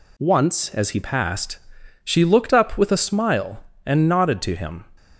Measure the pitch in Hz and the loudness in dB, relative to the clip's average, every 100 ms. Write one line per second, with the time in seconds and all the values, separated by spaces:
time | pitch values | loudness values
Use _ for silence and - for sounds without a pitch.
0 | _ _ 151 170 156 - - - 104 101 | _ _ 2 4 2 -2 -6 -4 -2 -4
1 | - 131 90 95 - - - - - _ | -4 -4 -2 -6 -8 -12 -18 -20 -20 _
2 | - 165 170 220 - 247 214 - 202 190 | -2 2 4 4 4 2 2 0 0 0
3 | - 202 226 120 95 101 - - - 147 | 0 -2 0 0 -2 -12 -18 -14 -2 2
4 | 160 180 180 101 - 85 78 85 - - | 2 2 2 0 -4 -6 -8 -10 -18 -20
5 | _ | _